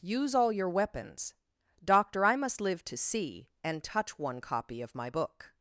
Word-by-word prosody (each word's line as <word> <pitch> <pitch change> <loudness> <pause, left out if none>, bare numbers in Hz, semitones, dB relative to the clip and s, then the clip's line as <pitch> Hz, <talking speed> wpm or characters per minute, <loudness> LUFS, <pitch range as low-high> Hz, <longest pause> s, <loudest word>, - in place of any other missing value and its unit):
Use 260 +9 0
all 240 -3 +6
your 190 -3 -1
weapons, 195 +4 -2 0.5
doctor. 195 0 +5
I 215 +3 +8
must 265 -3 -1
live 190 -4 -1
To 120 - -7
see 215 - -1 0.2
and 160 -1 -3
touch 215 0 -2
one 135 -4 -4
copy 120 0 -5
of 120 0 -10
my 120 -1 -6
book. 160 +5 -5
195 Hz, 180 wpm, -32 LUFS, 145-215 Hz, 0.5 s, I